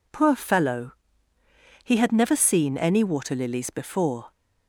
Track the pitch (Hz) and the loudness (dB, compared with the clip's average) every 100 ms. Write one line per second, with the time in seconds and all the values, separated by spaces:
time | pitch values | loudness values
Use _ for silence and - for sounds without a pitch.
0 | _ - 311 - - 190 139 123 127 _ | _ 2 2 2 0 0 2 -2 -8 _
1 | _ _ _ _ _ _ _ _ - 226 | _ _ _ _ _ _ _ _ -2 0
2 | 233 226 233 302 - 180 143 135 165 202 | 2 2 2 2 2 2 0 0 0 2
3 | 208 147 - 131 123 123 123 - - 196 | 0 -2 -4 -6 -4 -6 -6 -10 -8 -2
4 | 165 120 - _ _ _ | -2 -4 -12 _ _ _